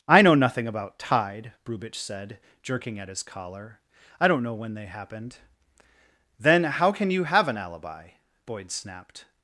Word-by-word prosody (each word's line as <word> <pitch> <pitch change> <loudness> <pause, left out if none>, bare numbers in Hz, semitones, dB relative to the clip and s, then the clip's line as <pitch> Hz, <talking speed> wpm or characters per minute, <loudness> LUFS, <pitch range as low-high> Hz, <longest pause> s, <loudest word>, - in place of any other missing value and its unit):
"I 180 +5 +11
know 175 -6 +8
nothing 125 -3 +1
about 110 -3 -9
tide," 110 +4 -2
Brubitsch 115 -1 -10
said, 100 +1 -11 0.2
jerking 125 -4 -7
at 95 -1 -13
his 95 0 -7
collar. 100 +4 -15 0.4
"I 180 - +6
don't 165 -9 +2
know 115 -1 -6
when 110 0 -10
they 105 -1 -12
happened." 110 +4 -14 1.0
"Then 165 +3 +6
how 175 +4 +2
can 200 -2 -2
you 185 -1 0
have 205 +6 +4
an 120 - -3
alibi?" 85 -5 -13 0.4
Boyd 95 -6 -12
snapped. 90 -3 -11
115 Hz, 165 wpm, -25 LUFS, 100-150 Hz, 1.0 s, I